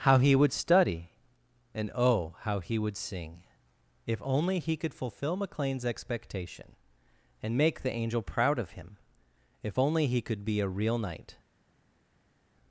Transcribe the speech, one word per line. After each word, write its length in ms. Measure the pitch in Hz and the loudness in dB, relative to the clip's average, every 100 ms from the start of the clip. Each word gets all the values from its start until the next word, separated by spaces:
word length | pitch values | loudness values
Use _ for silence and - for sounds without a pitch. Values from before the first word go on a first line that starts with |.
How 160 | 139 135 | 6 6
he 180 | 139 | 8
would 160 | 135 143 | 6 4
study, 600 | - - 180 143 82 82 _ _ _ _ _ _ | 2 4 4 4 -2 -8 _ _ _ _ _ _
and 160 | - 107 | -6 -4
oh, 400 | 123 123 110 82 - | 2 4 4 0 -6
how 200 | 110 101 | -4 -4
he 200 | - 113 | -2 -2
would 180 | 107 104 | -2 -6
sing! 460 | - 92 80 85 _ _ _ _ _ _ - | -8 -8 -8 -12 _ _ _ _ _ _ -6
If 120 | 110 | -4
only 380 | 139 135 175 185 | 0 0 0 -2
he 160 | 156 160 | -2 -2
could 180 | 156 | -4
fulfill 420 | - 123 - 143 185 | -4 -6 -4 -4 -4
McLean's 480 | 202 - 139 135 | -6 -4 -2 -2
expectation, 920 | 120 117 - 120 - 95 90 - 50 - _ _ _ _ _ _ | -4 -6 -6 -6 -4 -8 -6 -12 -18 -20 _ _ _ _ _ _
and 140 | 110 120 | -2 2
make 260 | 156 - | 2 0
the 80 | 131 | -4
Angel 320 | 117 113 117 | -2 -2 -2
proud 360 | 110 - 127 143 | -2 0 0 0
of 120 | 95 | -6
him! 260 | - 92 101 _ _ _ _ _ _ | -10 -16 -20 _ _ _ _ _ _
If 160 | 107 - | -4 0
only 300 | 139 160 143 | 2 2 2
he 140 | 123 | 0
could 240 | - 107 | -2 -4
be 160 | 101 104 | 0 0
a 80 | 101 | 0
real 300 | 95 110 117 | 0 0 0
knight! 360 | 101 82 - - _ _ _ _ _ _ _ _ _ _ _ _ _ | -4 -8 -14 -20 _ _ _ _ _ _ _ _ _ _ _ _ _